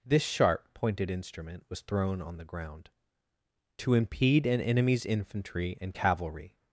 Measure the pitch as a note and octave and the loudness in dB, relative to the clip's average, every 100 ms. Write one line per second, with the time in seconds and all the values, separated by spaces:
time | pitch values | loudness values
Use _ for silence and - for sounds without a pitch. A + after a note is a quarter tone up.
0 | B2 D3+ - - G#2 E2+ _ - A#2 G2 | 2 2 2 2 4 4 _ -4 -2 0
1 | F#2 F#2 - - D#2+ F2+ _ F2+ - G2+ | -2 -4 -8 -12 -12 -14 _ -12 -4 -2
2 | F#2+ F#2+ D#2+ E2+ E2 E2+ D#2+ D2+ - _ | 0 -2 -6 -12 -10 -10 -8 -12 -18 _
3 | _ _ _ _ _ _ _ - - A#2+ | _ _ _ _ _ _ _ -8 2 2
4 | A2+ - C3 D3 C#3 B2 A2+ B2 B2+ B2 | 2 2 4 4 4 0 2 2 4 2
5 | - A2 G2 G#2+ G2 F2 F2 - F#2 - | 0 -2 -2 -8 -6 -4 -4 -4 -10 0
6 | G2 F2 E2+ D#2+ D2 _ _ | 2 2 -2 -8 -16 _ _